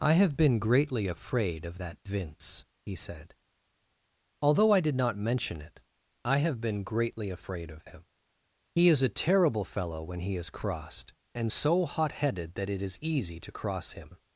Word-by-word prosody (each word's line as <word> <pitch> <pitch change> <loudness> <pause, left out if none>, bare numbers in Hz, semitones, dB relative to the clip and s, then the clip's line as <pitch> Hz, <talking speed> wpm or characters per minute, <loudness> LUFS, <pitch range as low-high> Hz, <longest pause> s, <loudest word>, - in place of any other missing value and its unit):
"I 155 - +6
have 175 -3 +5
been 145 -6 +5
greatly 120 +1 +2
afraid 90 -2 -2
of 85 +1 -8
that 90 -3 -8
Vince," 95 -7 -3 0.2
he - - -6
said. - - -4 1.1
"Although 150 +10 +5
I 200 - +7
did 155 -5 0
not 125 -4 +1
mention 110 -5 -2
it, 75 +2 -17 0.5
I 135 +3 +3
have 145 -5 0
been 110 -3 -2
greatly 110 0 -2
afraid 90 -2 -7
of 80 -1 -14
him; - - -18 0.7
he 175 +1 +6
is 155 -6 +6
a 130 - +4
terrible 155 - +3
fellow 85 -3 -5
when 90 +2 -7
he 95 +1 -3
is 85 -2 -3
crossed, 80 0 -6 0.2
and 115 -2 -1
so 170 +9 +4
hot 155 -2 -1
headed 90 - -2
that 100 0 -3
it 100 -1 -3
is 95 -1 -1
easy 130 - -2
to - - -9
cross - - -3
him. - - -15
110 Hz, 180 wpm, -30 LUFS, 90-145 Hz, 1.1 s, I